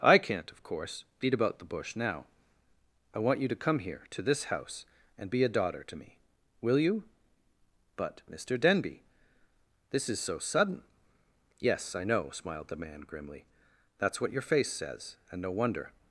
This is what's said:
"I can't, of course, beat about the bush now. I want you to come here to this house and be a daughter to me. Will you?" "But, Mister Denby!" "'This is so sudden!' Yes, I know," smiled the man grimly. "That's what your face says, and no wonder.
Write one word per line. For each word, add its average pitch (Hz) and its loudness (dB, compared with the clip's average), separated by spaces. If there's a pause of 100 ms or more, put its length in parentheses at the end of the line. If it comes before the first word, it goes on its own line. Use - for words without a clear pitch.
"I 175 10
can't, 101 -2
of - -20
course, - -8 (140)
beat 131 4
about 110 2
the 92 -14
bush 82 -8
now. 98 -2 (880)
I 104 -4
want 120 2
you 131 0
to - -4
come 156 4
here 90 -8
to - -8
this 139 2
house - -6 (320)
and 98 -8
be 127 2
a 123 4
daughter 90 0
to - -12
me. - -16 (420)
Will 123 4
you?" 185 2 (920)
"But, - -4
Mister 123 -4
Denby!" 160 2 (880)
"'This - -2
is 104 -2
so 82 -6
sudden!' - 0 (760)
Yes, - 0
I 90 -4
know," 95 0
smiled 78 -10
the 78 -6
man 78 -10
grimly. 73 -12 (540)
"That's 98 0
what 120 -2
your 127 -2
face 139 2
says, - -10 (140)
and 92 -6
no 92 -4
wonder. 98 0 (200)